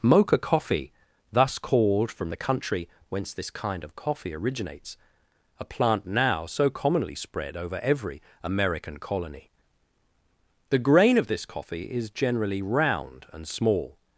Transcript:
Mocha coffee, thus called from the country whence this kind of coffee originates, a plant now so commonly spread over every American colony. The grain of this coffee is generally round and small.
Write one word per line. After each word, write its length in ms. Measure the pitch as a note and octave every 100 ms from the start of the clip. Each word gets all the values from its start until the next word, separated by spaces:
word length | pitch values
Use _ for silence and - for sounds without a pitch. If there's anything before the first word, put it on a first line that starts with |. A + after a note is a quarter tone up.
Mocha 360 | A#2 F3 G#3 D3+
coffee, 520 | - D#3 - E2 C2+ _ _ _ _
thus 280 | A2 C3+ -
called 520 | - B2+ G#2+ G2+ A2+
from 200 | - E2+
the 80 | E2+
country 520 | - B2+ - F#2 E2+ _ _
whence 240 | G2 F#2+
this 180 | - -
kind 320 | - G#2+ F#2
of 140 | D#2 -
coffee 360 | - D3 F2+
originates, 640 | D#2 G#2+ B2+ F2+ D2 - - _ _ _ _ _ _
a 60 |
plant 420 | - - A#2+ G#2+ F#2
now 400 | G#2+ C3 E2+ E2
so 240 | - C#3+
commonly 460 | C#3 C#3+ E3+ F2+ C#2+
spread 400 | - - D2 E2+
over 240 | F2 F2+
every 400 | C3 C#3+ G2+ C#2 _ _
American 560 | E2+ G2 F#2+ D#2+ - C#2+
colony. 520 | - G2 E2 C#2+ _ _ _ _ _ _ _ _ _ _ _ _ _
The 100 | C3+
grain 380 | B2 D#3 A3 B3
of 100 | A2+
this 180 | G#2+
coffee 460 | - - - E2+ F#2
is 200 | B2 A2
generally 520 | - C3 A#2+ G#2 G2
round 640 | F#2+ B2+ D3+ F2+ C2+ C2 -
and 160 | D#2+ D#2+
small. 500 | - A2 F#2+ C2+ - _